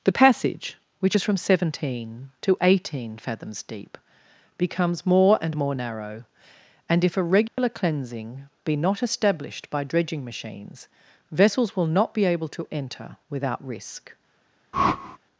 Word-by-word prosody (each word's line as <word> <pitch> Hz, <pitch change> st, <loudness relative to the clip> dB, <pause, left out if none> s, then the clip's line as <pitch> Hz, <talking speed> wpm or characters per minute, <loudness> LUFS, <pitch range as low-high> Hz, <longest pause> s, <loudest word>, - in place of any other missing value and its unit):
The 195 Hz, -, +5 dB
passage, 260 Hz, +6 st, +4 dB, 0.2 s
which 190 Hz, +1 st, +2 dB
is 205 Hz, -2 st, +3 dB
from 205 Hz, -, +1 dB
seventeen 135 Hz, -, -1 dB
to 190 Hz, -2 st, +4 dB
eighteen 160 Hz, -, +2 dB
fathoms 110 Hz, -3 st, -8 dB
deep, -, -, -12 dB, 0.6 s
becomes 175 Hz, -1 st, -1 dB
more 190 Hz, +3 st, +7 dB
and 160 Hz, -1 st, -3 dB
more 140 Hz, -1 st, -1 dB
narrow, 115 Hz, -3 st, -7 dB, 0.6 s
and 170 Hz, +1 st, +3 dB
if 180 Hz, +1 st, +2 dB
a 190 Hz, -, +2 dB
regular 220 Hz, +7 st, +2 dB
cleansing 130 Hz, -, -4 dB, 0.2 s
be 155 Hz, -1 st, +1 dB
not 190 Hz, +8 st, 0 dB
established 205 Hz, -10 st, -1 dB
by 145 Hz, -1 st, -2 dB
dredging 160 Hz, 0 st, -1 dB
machines, 115 Hz, -4 st, -11 dB, 0.4 s
vessels 205 Hz, +5 st, +4 dB
will 175 Hz, -, +2 dB
not 190 Hz, +9 st, +2 dB
be 210 Hz, -3 st, +2 dB
able 170 Hz, -3 st, 0 dB
to 165 Hz, -, -9 dB
enter 140 Hz, -4 st, -8 dB
without 140 Hz, -2 st, -4 dB
risk. 125 Hz, -5 st, -11 dB
165 Hz, 135 wpm, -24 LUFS, 130-190 Hz, 0.6 s, more